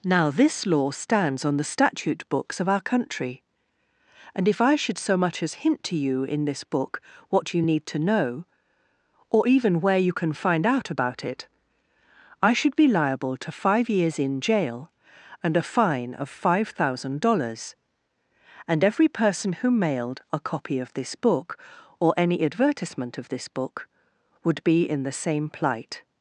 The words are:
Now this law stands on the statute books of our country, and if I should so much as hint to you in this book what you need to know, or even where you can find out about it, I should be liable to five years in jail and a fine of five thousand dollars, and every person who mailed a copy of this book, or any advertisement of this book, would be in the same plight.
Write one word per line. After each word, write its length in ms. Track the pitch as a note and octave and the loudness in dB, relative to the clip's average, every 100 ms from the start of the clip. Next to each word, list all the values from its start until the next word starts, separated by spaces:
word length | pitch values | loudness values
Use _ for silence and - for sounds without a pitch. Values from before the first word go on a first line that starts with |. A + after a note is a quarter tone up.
Now 280 | F#3 F3+ D3+ | 2 4 4
this 340 | C#3+ D4+ - | 4 2 2
law 240 | G3+ D3+ C3+ | 0 2 0
stands 560 | - - A3 E3 C3 | -4 -2 0 2 0
on 120 | D3+ C#3+ | 0 0
the 120 | D3 | -2
statute 580 | - C4 - - D3+ - | 0 0 0 -4 -4 -2
books 320 | C3+ - - | -4 -4 -4
of 80 | F3+ | -2
our 140 | G3 | -2
country, 640 | - B3 - - B2+ C3 _ _ _ _ _ _ _ _ - | 0 -2 -2 -6 -6 -8 _ _ _ _ _ _ _ _ -10
and 140 | - F#3 | 0 2
if 120 | G3+ | 4
I 160 | A#3+ | 4
should 220 | D4 - G3 | 4 0 -4
so 180 | - | 0
much 280 | F#3 F3+ - | 2 0 -2
as 180 | D#3+ - | -6 0
hint 220 | D#4+ D4+ | 0 0
to 120 | - | -2
you 280 | E3+ C#3 C3 | -2 0 0
in 220 | C3+ D3 | -2 -2
this 180 | D3 C#3+ | -2 -4
book 380 | - C#3 C3+ - - - _ | -4 -2 -2 -8 -14 -20 _
what 240 | G3 - | 0 0
you 80 | F3 | 0
need 260 | E3 D#3 - | 2 0 -2
to 120 | D3+ | -2
know, 460 | E3+ G#3+ C3 B2 - _ _ _ _ _ _ _ _ | 0 0 0 -4 -14 _ _ _ _ _ _ _ _
or 160 | A3 A#3+ | 2 4
even 360 | C4 A#3 E3+ | 4 4 2
where 160 | F#3+ F#3+ | 2 4
you 160 | F#3 | 2
can 180 | - E3 | 0 -2
find 340 | D3 F#3+ E3 G3+ | 0 0 2 2
out 240 | C4+ - | 0 -2
about 360 | C#3+ B2 B2+ C3 | -2 -2 -4 -10
it, 220 | B2+ - _ _ _ _ _ _ _ - - | -10 -16 _ _ _ _ _ _ _ -20 0
I 120 | G3+ | 2
should 240 | A#3+ D4 C#4+ | 2 0 4
be 100 | D4+ | 4
liable 480 | F#3+ C#3+ C3+ C3 C3 | 4 0 0 -4 -6
to 140 | - | -10
five 380 | - G3 G#3+ A#3 | -2 0 2 2
years 280 | G3 E3 D#3 | 2 0 0
in 220 | C3+ C3+ | -2 -2
jail 500 | E3+ A3 C#3+ A#2+ D3+ _ _ - - - | 0 0 0 -6 -14 _ _ -20 -20 -4
and 140 | F3 D#3+ | 0 0
a 40 | |
fine 520 | - - G3+ C3+ B2 | 2 2 2 0 -4
of 160 | - C#3 | -8 -10
five 400 | - F#3 F3+ A3 | -2 0 2 0
thousand 500 | - D3 B2+ C3+ C#3+ | -2 -2 -2 -6 -2
dollars, 560 | A3+ G#3 A#2 A2+ - - _ _ _ _ _ _ _ - - | 0 0 -2 -6 -14 -18 _ _ _ _ _ _ _ -18 -2
and 200 | D#3+ | 2
every 240 | F#3+ G#3+ D#4+ | 2 4 2
person 440 | - A3 F#3 G3+ | 4 0 0 -4
who 180 | F3 B3+ | -2 0
mailed 500 | A#3+ E3+ C3 A#2+ C3 _ | 2 2 -2 -4 -8 _
a 60 | D3+ | -8
copy 400 | - D3 - C3+ | -6 -8 -4 -6
of 160 | B2+ | -4
this 220 | - B2+ - | -8 -10 0
book, 420 | A#3+ D3+ - - - - - _ | 2 2 -2 -16 -18 -20 -20 _
or 160 | D#3+ E3+ | 2 4
any 280 | F3 F3 | 0 2
advertisement 760 | D3+ - C#4+ C#4+ E3+ - B2 B2 | -2 2 0 0 -8 -8 -8 -10
of 120 | A#2+ | -8
this 200 | B2+ - | -10 -8
book, 400 | - C3 - - _ _ _ _ _ | -8 -8 -8 -16 _ _ _ _ _
would 200 | E3 D#3 | -2 0
be 240 | - E3 D#3+ | 2 2 2
in 180 | C#3+ | -2
the 120 | C3+ - | -4 -6
same 320 | F3 D3+ D3+ | -4 -2 -4
plight. 540 | - D3 A#2 - - _ _ | -2 -2 -2 -10 -18 _ _